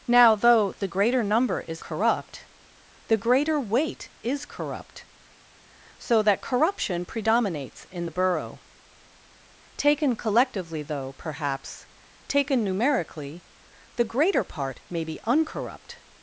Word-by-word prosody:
Now 240 -2 +8
though 220 -2 +4
the 195 - -4
greater 220 +7 +2
number 220 +1 +1
is 165 0 -8
corrupt, - - -2 0.6
the 225 - +5
greater 270 +8 +2
weight 250 +6 -1
is 275 +5 -3
corrupt, - - -9 0.9
so 225 -2 +2
that 205 -2 +3
corruption 250 - 0
predominates 215 - -1
in 175 -2 -5
the 170 - -4
borough, 180 +2 -1 1.2
taken 290 -3 +3
collectively, 210 - 0
though, 140 -3 -6
perhaps, 145 -2 -6 0.4
taken 275 -3 +2
numerically, 185 - -1 0.5
the 240 - +3
greater 300 - +2
part 135 -4 -6
may 165 -2 -3
be 160 - -7
uncorrupt. 305 +8 -2
220 Hz, 115 wpm, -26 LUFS, 170-250 Hz, 1.2 s, Now